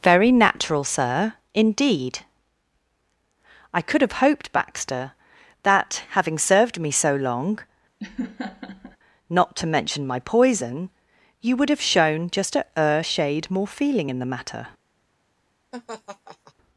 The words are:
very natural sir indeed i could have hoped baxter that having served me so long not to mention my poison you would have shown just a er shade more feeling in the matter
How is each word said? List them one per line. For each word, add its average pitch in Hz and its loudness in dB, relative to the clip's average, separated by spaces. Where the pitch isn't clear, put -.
very 185 6
natural 196 2
sir 143 -2
indeed 214 0
i 170 -2
could - 2
have 254 2
hoped - 2
baxter - -4
that - 0
having 160 0
served 208 2
me 156 -4
so 143 2
long 135 -4
not 175 0
to 165 -4
mention 143 -2
my 127 -4
poison 185 0
you 240 0
would 277 0
have 294 0
shown 165 2
just - -4
a - 0
er 156 2
shade 156 -2
more 190 -2
feeling 247 -2
in 127 -4
the 127 -4
matter 120 -10